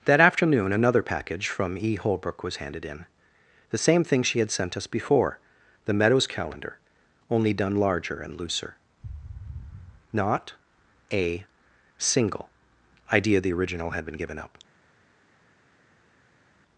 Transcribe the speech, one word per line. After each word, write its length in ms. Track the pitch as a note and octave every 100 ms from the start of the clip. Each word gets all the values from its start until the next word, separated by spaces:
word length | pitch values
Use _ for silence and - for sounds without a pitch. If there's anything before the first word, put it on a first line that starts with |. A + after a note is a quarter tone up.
That 140 | - D3
afternoon 520 | E3+ - E3+ C3+ F#2+
another 320 | G2+ A#2+ A#2+
package 440 | - D#2+ - E2 -
from 300 | - F#2 F#2
E. 180 | A2
Holbrook 480 | G#2 A2 F#2 F2+ -
was 120 | F2+
handed 300 | - C#2+ D#2
in. 200 | D#2+ D2+ E2+ _ _ _ _ _ _
The 80 | A2+
same 260 | - E3+
thing 200 | E3 C3
she 160 | A#2+ A#2+
had 100 | G#2+
sent 260 | - F#2
us 120 | G2 -
before, 520 | A2+ - C#3 E2+ - _ _ _ _
"The 80 | -
Meadow's 340 | G#2 G#2+ C3 -
Calendar,' 520 | - E2 C#2+ - - _ _ _ _ _
only 240 | A#2 A2
done 220 | G2+ G2
larger 440 | G2+ G2+ F2 - D2+
and 200 | D#2 D#2
looser. 380 | F2 - - - _ _ - - - - - - - - - - _
Not 420 | A2 G2+ C3 - - _ _ _ _ _
a. 320 | G#2 F2 F2 - _ _ _ _ _
single 520 | - C3+ G#2+ - - _ _ _ _ _ -
idea 280 | G#2+ G#2+ G2
the 120 | F#2
original 380 | F2 F#2 F2 E2+
had 140 | E2+
been 120 | D#2+ D#2
given 220 | D#2+ D2+
up! 200 | - - _ _ _ _ _ _ _ _ _ _ _ _ _ _ _ _ _ _ _ _ _